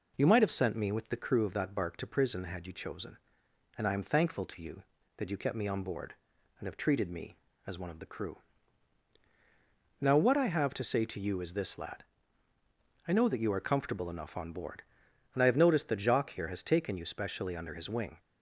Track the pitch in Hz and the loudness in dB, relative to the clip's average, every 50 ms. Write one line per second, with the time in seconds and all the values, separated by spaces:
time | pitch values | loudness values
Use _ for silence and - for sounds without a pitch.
0 | _ _ _ - 139 160 214 240 226 175 - - 135 113 - 113 107 98 104 110 | _ _ _ 4 6 8 8 8 6 4 4 2 2 2 2 2 0 0 0 -2
1 | - - 120 - - - 131 120 110 98 90 104 95 95 101 101 90 85 - - | -2 -2 -4 -4 0 2 4 4 4 2 0 -2 -4 -2 -2 -2 -2 -2 -4 -6
2 | - 101 - - 135 120 - 92 92 85 90 90 85 92 90 - - 90 78 85 | -10 -4 0 0 0 0 0 -4 -4 -6 -8 -8 -10 -10 -12 -8 -8 -8 -8 -8
3 | - - 113 _ _ _ _ _ _ _ _ _ _ _ _ - 107 101 98 101 | -12 -14 -16 _ _ _ _ _ _ _ _ _ _ _ _ -2 0 0 0 0
4 | 95 - - 151 175 165 - - 92 - - - 82 80 82 - - _ _ _ | 0 2 2 2 2 2 0 -6 -6 -6 -8 -10 -10 -10 -10 -12 -16 _ _ _
5 | _ _ _ - 107 90 101 98 - 127 107 113 104 101 98 98 95 92 87 73 | _ _ _ -8 -6 -6 -6 -2 -2 -4 -2 -2 -2 -2 -2 -2 -2 -4 -4 -6
6 | 73 - - _ _ _ _ _ _ _ _ _ 101 95 87 - - 156 143 120 | -6 -10 -12 _ _ _ _ _ _ _ _ _ -8 -8 -8 -2 0 0 2 2
7 | 104 87 87 85 80 - - _ _ _ _ _ _ - 92 87 90 87 82 80 | 0 -4 -4 -8 -8 -10 -14 _ _ _ _ _ _ -10 -8 -6 -8 -8 -8 -10
8 | 85 _ - - 104 85 - - _ _ _ _ _ _ _ _ _ _ _ _ | -14 _ -8 -6 -6 -6 -6 -12 _ _ _ _ _ _ _ _ _ _ _ _
9 | _ _ _ _ _ _ _ _ _ _ _ _ _ _ _ _ _ _ _ _ | _ _ _ _ _ _ _ _ _ _ _ _ _ _ _ _ _ _ _ _
10 | 139 139 143 151 175 240 277 294 262 196 156 165 147 139 - - - - - 120 | 2 4 6 6 6 4 4 4 0 0 0 0 0 0 -2 -2 -2 0 2 2
11 | 110 - - 101 98 101 98 92 90 85 87 101 92 - - - 80 - - - | 0 0 -4 -4 -2 -2 -2 -2 -4 -4 -4 -4 -4 -4 -4 -6 -8 -10 -10 -14
12 | - _ _ _ _ _ _ _ _ _ _ _ _ _ _ _ _ _ _ _ | -16 _ _ _ _ _ _ _ _ _ _ _ _ _ _ _ _ _ _ _
13 | _ - 180 214 247 226 139 113 113 107 98 98 - - 143 143 139 - 117 95 | _ 0 2 2 2 2 2 2 2 2 0 0 0 0 0 0 0 -4 -4 -4
14 | 90 85 85 82 76 - - 90 82 82 82 90 85 78 - - - _ _ _ | -4 -4 -4 -6 -8 -6 -6 -8 -8 -6 -8 -8 -8 -8 -10 -12 -20 _ _ _
15 | _ _ _ _ _ _ _ 127 127 127 117 139 165 175 160 143 - - 113 101 | _ _ _ _ _ _ _ 4 4 4 6 6 6 6 6 4 2 0 -2 0
16 | 101 120 117 139 143 - - - 85 82 90 - - - 160 170 160 - 98 87 | 4 4 4 4 2 -2 -6 -6 -6 -4 -4 -4 2 2 2 2 2 -2 -6 -4
17 | 85 - - - 104 95 - - 101 92 87 82 85 80 78 82 82 - 107 120 | -6 -6 -6 -4 -6 -6 -4 -4 -4 -4 -4 -6 -8 -8 -8 -10 -8 -4 -4 -4
18 | 107 73 65 - _ _ _ _ | -4 -6 -10 -18 _ _ _ _